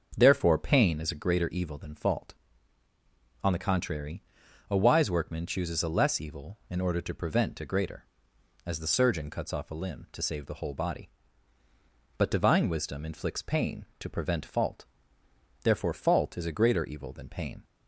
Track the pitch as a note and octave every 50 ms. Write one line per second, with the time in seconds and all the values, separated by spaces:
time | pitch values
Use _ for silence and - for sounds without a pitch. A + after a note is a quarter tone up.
0 | _ _ - - A#2+ C3+ C#3+ - - F2 D#2+ D#2 - - D3+ C3+ A2+ F2 D#2 D#2
1 | D#2+ - D#2+ D2 - F2+ - F2+ E2+ D#2+ - F2+ F2+ D#2 D2+ D2+ E2+ D#2 D#2 -
2 | - G2+ E2 - - - - _ _ _ _ _ _ _ _ _ _ _ _ _
3 | _ _ _ _ _ _ _ _ - G2 F#2 E2+ - G2+ F#2+ F2+ - - D#2+ D2+
4 | D2 D2+ E2+ G2 _ _ _ _ - - - - _ _ G#2 F#2+ G2 A#2 C#3+ E3
5 | D3 G#2+ F2 E2+ D#2+ - D#2+ D#2+ E2+ - - F#2+ F2+ E2+ E2+ D#2+ F2 D#2+ D#2+ G2
6 | B2 - - - D#2+ D2+ D2 C#2+ C#2+ D#2 G#2+ _ _ _ F2+ F2+ F#2 F2+ E2+ F2
7 | - - E2 - - D#2+ D2+ A#2 A2 D2+ - - D#2 C2+ F#2+ G2 G2 - G1+ G1+
8 | _ _ _ _ _ _ _ _ _ _ _ _ _ F2 E2+ D#2 D#2 - - -
9 | B2+ B2+ G2 E2 D2+ D2+ - E2+ D#2+ - - D2 D2 - D#2 D#2+ F#2 F#2 C#2+ -
10 | - _ - - D#2 - D#2+ D2+ C#2+ - D#2 - E2 D2 C#2 D2+ E2 F2 D#2 -
11 | - _ _ _ _ _ _ _ _ _ _ _ _ _ _ _ _ _ _ _
12 | _ _ _ _ G#2 - - F#2 F#2 A2 C#3+ G3 D#3 F#2+ E2 D#2+ - - - C#2+
13 | D#2 D#2+ D#2+ - - E2+ - - - - D#3 D#3+ B2 D#2+ G#1+ G#1 - - _ _
14 | - - - F2 D#2 D#2+ F2 D#2+ - - - - A2 - - - - _ _ _
15 | _ _ _ _ _ _ _ _ _ _ _ _ _ A2+ G#2+ - - F2 D#2+ -
16 | - E3 F3+ A#2+ D2+ - - F2+ E2 E2+ D#2 - A2 A#2+ A2 F2 D#2+ - D2+ C#2+
17 | C#2+ C2 - D2+ C2+ - - - E2 C#2 G#1 G1+ - _ _ _ _